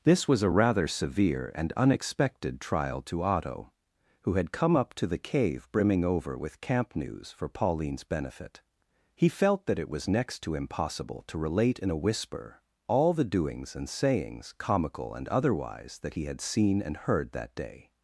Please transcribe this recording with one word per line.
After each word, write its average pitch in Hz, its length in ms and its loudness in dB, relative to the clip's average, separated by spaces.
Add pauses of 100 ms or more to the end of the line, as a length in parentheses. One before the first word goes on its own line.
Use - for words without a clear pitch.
This 165 280 6
was 113 140 6
a 101 60 4
rather 98 400 6
severe 71 680 0
and 80 200 -2
unexpected 127 840 0
trial 69 420 -2
to 85 200 -4
Otto, 80 480 -2 (500)
who 92 140 0
had 90 160 2
come 165 260 2
up 123 180 0
to - 120 -2
the 82 100 -2
cave 87 540 -2
brimming 101 340 4
over 80 320 0
with 76 240 -8
camp 123 340 -2
news 53 360 -8
for - 180 -8
Pauline's 80 540 -2
benefit. - 580 -8 (540)
He 170 140 4
felt 196 360 2
that 95 140 0
it 80 100 -6
was 73 180 -4
next 110 360 -2
to 82 100 -4
impossible 73 760 -6
to 82 120 -8
relate 95 400 2
in 95 100 -2
a 80 80 0
whisper 76 640 -4 (280)
all 151 240 4
the 156 120 0
doings 71 500 -2
and 69 140 -6
sayings, 71 680 -2
comical 80 560 -2
and 64 140 -8
otherwise, 78 760 -2
that 80 100 -6
he 80 140 -4
had 69 140 -6
seen 101 440 2
and 76 140 -4
heard 76 360 -2
that 58 220 -8
day. 62 340 -10 (160)